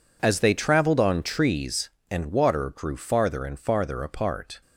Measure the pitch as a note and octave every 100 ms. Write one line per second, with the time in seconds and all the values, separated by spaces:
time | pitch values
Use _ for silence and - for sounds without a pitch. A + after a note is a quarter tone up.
0 | _ _ A2+ G#2 A2 G2+ - D#3 D3+ C#3+
1 | G2+ F2+ - - D3+ D#2 C2 - - _
2 | _ F2+ D2+ G#2+ D3 D2+ C#2 - D#2+ C2+
3 | - A#2 G#2 C#2+ C2+ C#2+ - A2 D#2+ C2
4 | D2+ - G#2+ C2+ - - _